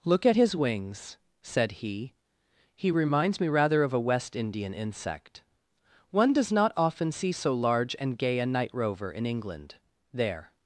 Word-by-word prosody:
"Look 180 +4 +2
at 235 -2 +7
his 235 -5 +5
wings," 105 - -3 0.3
said 110 -3 0
he, 110 +4 -8 0.6
"he 190 -2 0
reminds 165 +4 +2
me 175 - +1
rather 150 0 +4
of 140 -2 -1
a 125 - +2
West 125 +1 -1
Indian 105 -3 -5
insect; 105 0 -9 0.7
one 225 +8 +5
does 260 -8 +1
not 215 +1 +4
often 165 0 +1
see 185 +4 -2
so 155 -5 -1
large 120 0 +1
and 135 -3 -3
gay 125 -1 0
a 120 - 0
night 125 -2 -1
rover 105 -5 -4
in 115 +5 -6
England; 100 -11 -7 0.4
there! - - -3
125 Hz, 170 wpm, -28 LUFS, 110-165 Hz, 0.7 s, at